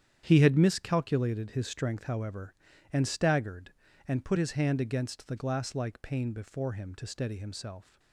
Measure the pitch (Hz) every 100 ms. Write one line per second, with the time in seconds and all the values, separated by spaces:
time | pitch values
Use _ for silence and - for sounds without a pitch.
0 | _ _ - 160 147 135 185 - - 170
1 | - 135 120 110 110 135 117 - 123 110
2 | - 113 110 98 95 _ _ - _ 143
3 | 131 - 165 151 107 90 95 _ _ _
4 | - 131 - 185 156 143 147 135 120 127
5 | 123 - - 123 131 131 123 139 117 -
6 | - 135 120 110 104 - 135 104 92 92
7 | 113 - 120 104 104 98 110 92 - _
8 | _